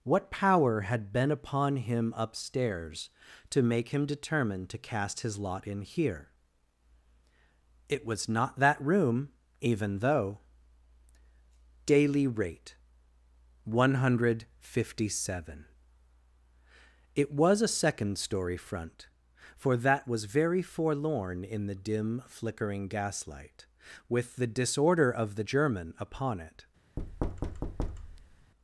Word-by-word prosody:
What 180 Hz, +10 st, +2 dB
power 155 Hz, -, +5 dB
had 105 Hz, -1 st, -3 dB
been 130 Hz, +3 st, +3 dB
upon 140 Hz, -1 st, 0 dB
him 115 Hz, -2 st, -1 dB
upstairs 110 Hz, -, -4 dB, 0.4 s
to 140 Hz, -, +4 dB
make 115 Hz, -1 st, +2 dB
him 145 Hz, +2 st, 0 dB
determine 145 Hz, -, -2 dB
to 105 Hz, -, -9 dB
cast 105 Hz, -3 st, -4 dB
his 110 Hz, -4 st, -4 dB
lot 95 Hz, -1 st, -6 dB
in 100 Hz, 0 st, -6 dB
here? 100 Hz, -, -3 dB, 1.6 s
It -, -, -2 dB
was 110 Hz, -3 st, -3 dB
not 115 Hz, +3 st, 0 dB
that 140 Hz, +1 st, +6 dB
room, 140 Hz, -5 st, +3 dB, 0.3 s
even 105 Hz, -4 st, 0 dB
though 125 Hz, -6 st, +2 dB, 1.5 s
DAILY 145 Hz, -1 st, +6 dB
RATE!' 110 Hz, -, -5 dB, 0.9 s
One 125 Hz, +4 st, +4 dB
hundred 120 Hz, -3 st, +3 dB
fifty 105 Hz, -, -3 dB
seven 85 Hz, -7 st, -4 dB, 1.5 s
it 145 Hz, 0 st, +1 dB
was 170 Hz, +9 st, +5 dB
a 225 Hz, -, +5 dB
second 150 Hz, -, +1 dB
story 90 Hz, -2 st, -2 dB
front, 80 Hz, -2 st, -10 dB, 0.5 s
for 130 Hz, -2 st, +2 dB
that 135 Hz, +2 st, +3 dB
was 115 Hz, -3 st, -2 dB
very 165 Hz, -, +2 dB
forlorn 150 Hz, -, -2 dB
in 105 Hz, 0 st, -6 dB
the 100 Hz, -1 st, -5 dB
dim 110 Hz, +5 st, -3 dB
flickering 105 Hz, -3 st, -5 dB
gaslight, 100 Hz, 0 st, -7 dB, 0.4 s
with 120 Hz, +1 st, -1 dB
the 125 Hz, -1 st, 0 dB
disorder 130 Hz, +5 st, +4 dB
of 110 Hz, -4 st, -3 dB
the 110 Hz, -, -2 dB
German 105 Hz, -, 0 dB
upon 115 Hz, +1 st, -4 dB
it. 80 Hz, -1 st, -18 dB
115 Hz, 115 wpm, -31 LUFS, 100-140 Hz, 1.6 s, that